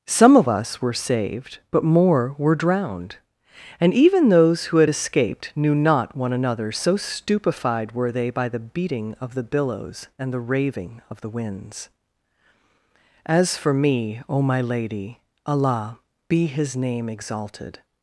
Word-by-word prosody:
Some 240 +5 +8
of 255 - +7
us 105 +3 -3
were 125 -1 -2
saved, 115 0 -4
but - - +1
more 160 -6 +3
were 155 +2 +2
drowned 165 - -3 0.6
and 175 +2 +4
even 330 - +6
those 165 -2 +5
who 165 - 0
had 155 -1 +7
escaped 150 -2 -2
knew 150 0 +1
not 150 -5 +2
one 125 -2 -4
another, 120 -4 -3
so 175 - 0
stupefied 160 - -3
were 120 0 -3
they 120 0 -3
by 125 0 -3
the 120 0 -6
beating 115 -3 -6
of 125 -1 -11
the 130 - -4
billows 125 -3 -5
and 130 -1 -7
the 125 - -4
raving 120 -4 -4
of 110 - -14
the 110 - -10
winds. 105 -2 -10 1.4
As 170 +2 +2
for 150 - 0
me, 130 -5 -1
O 140 -1 0
my 130 -1 +1
lady, 115 -3 -6 0.3
Allah 125 -6 -2 0.3
(be 170 0 +2
His 145 -3 -4
name 120 -3 -4
exalted!) 105 -1 -10
130 Hz, 155 wpm, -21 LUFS, 115-155 Hz, 1.4 s, Some